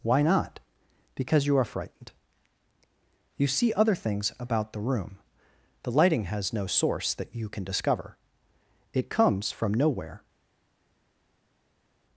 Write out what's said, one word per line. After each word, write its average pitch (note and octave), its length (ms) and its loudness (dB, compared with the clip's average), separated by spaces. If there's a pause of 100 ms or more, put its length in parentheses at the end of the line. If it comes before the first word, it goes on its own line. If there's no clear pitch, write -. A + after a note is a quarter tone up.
Why B2+ 200 4
not? D3+ 360 0 (560)
Because C#3 300 2
you C#3+ 120 2
are B2+ 80 4
frightened. - 460 -8 (1300)
You C#3+ 100 2
see A#3 260 0
other G#3+ 220 4
things G2+ 440 -2
about A2+ 340 -2
the G#2+ 60 -6
room. G#2 380 -2 (680)
The B2 80 -4
lighting C#3+ 340 4
has G2 280 -4
no G2+ 140 -2
source - 460 -2
that - 220 -8
you A2+ 140 -6
can D3 140 -6
discover. - 540 -2 (760)
It B2+ 160 -2
comes A#2 420 2
from G#2 240 -2
nowhere. G#2+ 480 0 (1900)